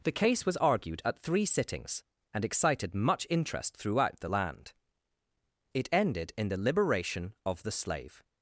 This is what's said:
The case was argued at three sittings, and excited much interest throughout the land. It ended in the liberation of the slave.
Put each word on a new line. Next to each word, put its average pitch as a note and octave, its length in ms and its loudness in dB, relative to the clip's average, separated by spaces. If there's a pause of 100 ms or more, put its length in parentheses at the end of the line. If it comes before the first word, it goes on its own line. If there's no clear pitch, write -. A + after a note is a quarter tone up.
The D#3+ 80 2
case A3+ 340 2
was F3+ 120 0
argued A2 480 2
at - 140 -2
three G3 260 0
sittings, - 580 -4 (300)
and G#2 100 -2
excited A2+ 520 0
much B2 340 0
interest - 480 -2
throughout A#2 420 0
the F2 100 -6
land. F#2 460 -2 (1000)
It C3 180 -2
ended D3+ 460 0
in G#2+ 120 0
the F#2+ 80 0
liberation G#2+ 760 0 (100)
of F#2 200 -2
the G#2+ 80 -4
slave. - 520 -6 (180)